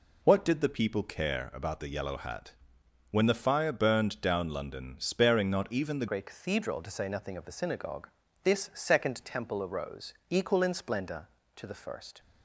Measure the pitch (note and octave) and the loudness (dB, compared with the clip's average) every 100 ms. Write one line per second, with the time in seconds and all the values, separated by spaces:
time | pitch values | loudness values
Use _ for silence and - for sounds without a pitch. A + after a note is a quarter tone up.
0 | _ _ - G3 E3+ D#3 E3 - A2 A2 | _ _ 6 6 6 2 0 2 0 0
1 | F#2+ - D2+ C2 B1+ C2 D#2 D#2 D2 C#2+ | -4 -2 -2 -2 -6 -6 -6 -4 -6 -4
2 | C#2 C#2 C2 A1 - _ - _ _ _ | -4 -6 -8 -10 -14 _ -20 _ _ _
3 | _ G#2+ A2+ A2+ B2+ C#3+ D#3+ B2 G#2+ A2 | _ 2 4 4 2 2 0 2 4 4
4 | G#2+ - F#2 F2 E2 C#2+ C#2+ C2 C2 D2 | 2 0 0 2 0 -4 -6 -8 -12 -8
5 | - - A#2+ A#2 G2 G2 G2 B2 D3+ C#3+ | -8 4 6 6 4 0 0 -4 -4 -4
6 | A2 G2+ - - - G#3+ - D2 G2+ - | -2 -4 -6 -10 -2 -2 -2 -6 -6 -6
7 | G2 G2 - F2+ F2 - F3+ B2 F2 D2 | -4 -4 -6 -10 -12 -6 -4 -4 -6 -8
8 | - _ _ _ F#3 G3 - - - D#3 | -12 _ _ _ 0 0 -2 -10 4 4
9 | C#3+ A#2+ - B2+ A#2 G#2 F#2 F#2 - - | 4 -4 -6 -6 -4 -4 -2 -4 -6 -10
10 | - - _ F3+ F#3+ F#3+ F3+ F3 - G#2+ | -16 -18 _ -2 2 2 2 -2 -4 -4
11 | F2 E2 F2 _ _ - G2 G2+ - - | -2 -8 -10 _ _ -16 -12 -10 -10 -10
12 | - - _ _ | -12 -20 _ _